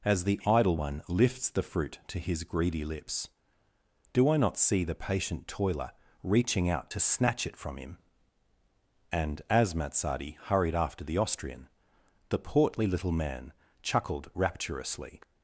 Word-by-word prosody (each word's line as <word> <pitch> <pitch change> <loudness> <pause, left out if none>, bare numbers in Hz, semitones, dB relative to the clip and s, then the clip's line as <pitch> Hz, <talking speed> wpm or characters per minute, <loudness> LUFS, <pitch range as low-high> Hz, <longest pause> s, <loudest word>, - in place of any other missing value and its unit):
As 100 -3 +3
the 100 +1 +1
idle 105 -6 +6
one 75 0 -4
lifts 120 +6 +3
the - - 0
fruit - - -4
to 90 - -5
his 85 -1 -3
greedy 80 -2 -1
lips, 75 0 -4 0.9
do 125 +4 +6
I 155 - +4
not 125 -8 +2
see 95 -3 +5
the 80 -1 -4
patient 95 -2 -3
toiler 90 -10 -2 0.3
reaching 105 -3 +3
out 85 -8 -2
to - - -5
snatch - - +3
it - - -8
from 70 -2 -9
him?" 65 -1 -13 1.1
And 80 -2 -2
as 110 -5 +5
Matsadi 75 -1 -2
hurried 90 -4 +2
after 85 -2 -2
the - - -3
Austrian, 65 -1 -2 0.6
the - - 0
portly 145 -7 +2
little 90 -1 -1
man 70 -6 -4 0.3
chuckled 70 - -1
rapturously. - - -3
85 Hz, 150 wpm, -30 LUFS, 75-105 Hz, 1.1 s, idle